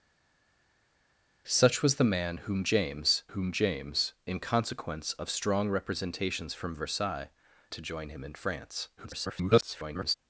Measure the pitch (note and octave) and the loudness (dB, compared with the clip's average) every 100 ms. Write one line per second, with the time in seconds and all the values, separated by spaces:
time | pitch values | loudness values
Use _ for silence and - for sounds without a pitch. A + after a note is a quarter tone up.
0 | _ _ _ _ _ _ _ _ _ _ | _ _ _ _ _ _ _ _ _ _
1 | _ _ _ _ - - B2 - D3 - | _ _ _ _ -2 6 6 6 2 4
2 | A#2+ F#2 F2 F2 - G2 F#2 G#2+ D#2 D2 | 4 4 0 -4 -2 0 4 2 2 0
3 | D2+ - - G2+ F#2 - G#2 D2 C#2+ C#2 | 0 0 -2 -2 -2 2 2 0 -4 -2
4 | - _ - F#2 - A#2+ A2 - - D#2+ | -2 _ -6 -6 2 2 2 -6 -6 -6
5 | - - E2 - G#2 G2 G#2 G2 - F#2 | -6 -6 -4 -2 2 2 2 0 -2 -4
6 | F#2 - F#2+ - D#2+ - F2 D#2 D2+ - | -4 -2 -2 -2 -6 -6 -6 -4 -4 -2
7 | G2+ D#2 C2+ _ _ _ _ - D#2+ D#3+ | -2 -4 -8 _ _ _ _ -12 -6 -6
8 | D#2 C#2+ C#2 - G2 E2+ - - - - | -6 -8 -10 -6 -4 -4 -8 -10 -10 -12
9 | - - F#2+ - F2+ A#2 - - D#2 E2 | -12 -8 -8 -2 6 6 6 -8 -6 -4
10 | D#2+ - | -2 -2